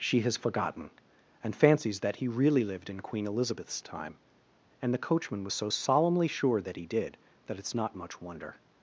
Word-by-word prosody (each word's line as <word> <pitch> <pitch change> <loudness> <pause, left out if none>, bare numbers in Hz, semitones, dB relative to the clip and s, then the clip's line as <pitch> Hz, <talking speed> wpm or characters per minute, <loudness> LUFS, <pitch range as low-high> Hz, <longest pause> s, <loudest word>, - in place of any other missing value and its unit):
She 125 - +3
has 120 0 +1
forgotten, - - -3 0.5
and - - -4
fancies 150 -10 +5
that 100 - -1
he 130 - -3
really 130 +2 +4
lived 95 -3 -7
in 95 -1 -9
Queen 105 -1 -5
Elizabeth's 115 +2 -2
time; - - -11 0.6
and 125 -1 +1
the 125 - -4
coachman 165 -12 -1
was 100 - -3
so 105 - -1
solemnly 165 +9 +4
sure 125 -8 +2
that 95 -1 -9
he 85 - -9
did - - -3 0.3
that - - -7
it's 100 - -6
not 110 -3 -2
much 85 -2 -11
wonder. 85 -3 -12
110 Hz, 190 wpm, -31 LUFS, 100-130 Hz, 0.6 s, fancies